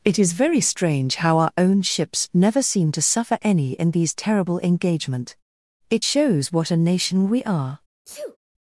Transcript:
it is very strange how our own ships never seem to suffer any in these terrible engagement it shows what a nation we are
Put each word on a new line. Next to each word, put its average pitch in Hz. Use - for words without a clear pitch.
it 196
is 180
very 277
strange 139
how 165
our 160
own 190
ships -
never 220
seem 170
to 151
suffer 233
any 156
in 165
these 165
terrible 180
engagement 165
it 226
shows 240
what 165
a 175
nation 180
we 247
are 143